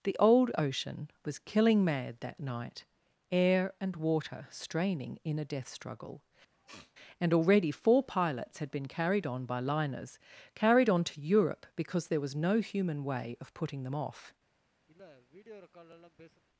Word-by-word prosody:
The 195 - -2
old 240 +4 +7
ocean 150 +1 -3
was 150 -2 -6
killing 215 -2 +4
mad 130 -7 -3
that - - -10
night, 120 -4 -8 0.5
air 185 +1 +3
and 190 -2 -4
water 160 -1 -3
straining 165 -4 -4
in 155 -2 -3
a 155 - -4
death 135 -4 -7
struggle, - - -13 0.9
and 175 -1 0
already 170 0 +5
four 235 - +5
pilots 175 - -3
had 150 -4 -7
been 140 -1 -6
carried 175 +8 -1
on 125 +1 -6
by 125 0 -4
liners, 145 0 -4 0.4
carried 235 +2 +6
on 175 -3 +3
to 145 -1 -7
Europe 205 +7 +2
because 165 +1 -4
there 160 -3 0
was 145 0 -6
no 185 +9 +2
human 190 -8 -3
way 125 -3 -6
of 135 - -16
putting 145 -5 -7
them 130 +2 -6
off. 150 -1 -8
160 Hz, 145 wpm, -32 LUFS, 140-190 Hz, 0.9 s, old